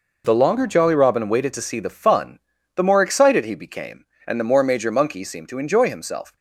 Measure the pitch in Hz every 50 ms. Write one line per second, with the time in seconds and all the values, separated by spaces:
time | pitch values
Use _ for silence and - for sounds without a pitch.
0 | _ _ _ _ _ 117 113 117 131 160 208 254 262 208 - 170 165 165 160 143
1 | 135 127 110 120 110 101 107 123 131 139 - 120 - - - 113 90 90 - _
2 | - 220 190 104 69 62 64 _ _ _ _ _ _ _ _ - 180 190 196 196
3 | 190 185 - - - - 262 160 113 110 101 76 73 _ - - 69 58 55 -
4 | _ _ _ _ _ - 117 117 113 113 131 139 135 131 127 120 104 113 107 127
5 | 151 147 - 92 95 - - 85 80 - 123 131 143 147 180 226 254 185 113 82
6 | 76 - 90 - - - _ _